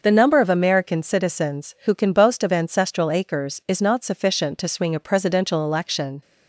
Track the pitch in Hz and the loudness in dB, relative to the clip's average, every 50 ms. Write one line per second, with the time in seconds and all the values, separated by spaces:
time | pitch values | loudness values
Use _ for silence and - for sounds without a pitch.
0 | - 208 208 214 240 285 311 294 220 175 185 180 180 185 190 190 185 - 180 160 | 2 4 4 6 6 6 6 4 4 4 2 2 2 2 2 2 0 0 -4 -4
1 | 160 - - 190 185 175 - - 165 147 143 143 147 - - _ - - 196 - | -2 -2 -2 -2 -2 -2 -2 -2 -4 -4 -4 -8 -10 -14 -20 _ -2 -2 0 0
2 | 214 196 175 202 202 240 247 - - 180 185 170 165 - - 202 190 - - - | 0 2 4 6 4 4 4 0 -2 0 0 0 0 -2 0 -2 -2 -2 -2 -2
3 | 165 156 156 180 190 _ 160 143 139 139 - - _ - 190 - 202 202 233 254 | -2 0 0 -2 -2 _ -4 -4 -4 -6 -8 -10 _ -6 -2 0 0 0 0 -2
4 | - - 190 _ - 190 185 - 170 143 143 - - 165 - - 180 165 160 151 | -2 -6 -6 _ 0 -2 0 0 -4 -4 -4 -6 -8 -8 -4 -4 -4 -2 -2 -4
5 | _ - 202 196 185 185 175 185 190 - 180 160 151 151 156 160 170 - - - | _ -2 -2 0 0 0 0 0 0 0 -2 -2 -2 -2 -2 -4 -4 -4 -6 -6
6 | 147 135 135 139 _ _ _ _ _ | -6 -6 -8 -12 _ _ _ _ _